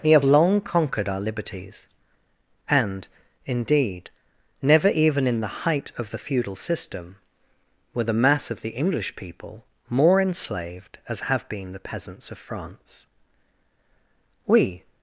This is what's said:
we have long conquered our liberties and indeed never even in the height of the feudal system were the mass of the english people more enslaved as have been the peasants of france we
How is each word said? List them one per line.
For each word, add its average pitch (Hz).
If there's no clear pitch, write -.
we 156
have 143
long 165
conquered 143
our 98
liberties 101
and 101
indeed 120
never 151
even 151
in 117
the 104
height 156
of 113
the 107
feudal 123
system 95
were 120
the 110
mass 139
of 107
the 113
english 135
people 92
more 165
enslaved 90
as -
have 131
been 95
the 95
peasants -
of -
france -
we 139